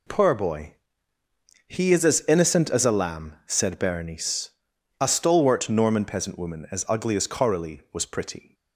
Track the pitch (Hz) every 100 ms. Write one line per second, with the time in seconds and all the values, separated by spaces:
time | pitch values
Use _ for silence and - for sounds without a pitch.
0 | _ - 190 117 95 76 76 _ _ _
1 | _ _ _ _ _ _ _ - 185 175
2 | 165 - - 160 170 180 156 - 127 104
3 | 87 80 78 - - - 104 87 95 85
4 | 82 80 - - - _ _ _ _ _
5 | 131 - 165 175 135 120 - 110 110 110
6 | 104 98 95 - 85 80 76 95 - 110
7 | 113 98 - - 123 92 82 76 _ 85
8 | - - - - _ _ _